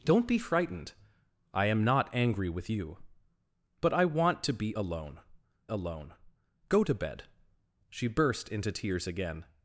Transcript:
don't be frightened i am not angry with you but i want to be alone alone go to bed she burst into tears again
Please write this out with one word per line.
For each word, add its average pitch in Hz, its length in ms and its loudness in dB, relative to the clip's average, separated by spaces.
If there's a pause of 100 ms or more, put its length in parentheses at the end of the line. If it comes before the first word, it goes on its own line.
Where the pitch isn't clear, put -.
don't 226 240 4
be 240 100 2
frightened - 560 -2 (600)
i 98 140 4
am 107 160 4
not 127 300 4
angry 107 360 2
with 85 200 -6
you 90 300 -4 (800)
but 170 120 2
i 180 120 4
want 165 380 2
to 143 100 -2
be 107 200 -4
alone 82 480 -6 (460)
alone 82 460 -6 (540)
go 208 140 6
to 135 120 2
bed 73 300 -6 (640)
she - 180 -6
burst 123 420 0
into 104 220 -4
tears 92 360 -4
again 85 380 -6 (200)